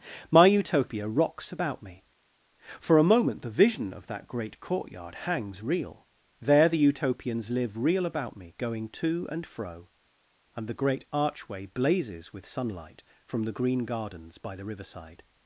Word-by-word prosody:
My 165 +3 +11
Utopia 145 - +2
rocks 155 +10 -1
about 175 -9 -4
me. 95 -1 -17 0.8
For 160 - +5
a 155 - +8
moment 220 +8 +4
the 120 - -7
vision 155 - +3
of - - -16
that - - -9
great 115 -3 -7
courtyard 90 - -6
hangs 105 - -5
real. 165 +10 -4 0.3
There 145 +3 +6
the 165 - 0
Utopians 130 -6 +1
live 120 -3 -2
real 175 +10 +1
about 155 -8 -5
me, 90 -5 -18
going 115 -2 -5
to 165 +7 -3
and 165 +2 -5
fro, 90 - -11 0.7
and 110 - -8
the 120 - -5
great 135 0 -1
archway 145 -9 -3
blazes 125 - -1
with 100 -3 -14
sunlight 105 -11 -8 0.2
from 115 - -4
the 110 - -3
green 125 +2 -1
gardens 100 -9 -8
by 95 - -10
the 100 +1 -12
riverside. 105 -2 -12
120 Hz, 160 wpm, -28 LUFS, 105-160 Hz, 0.8 s, My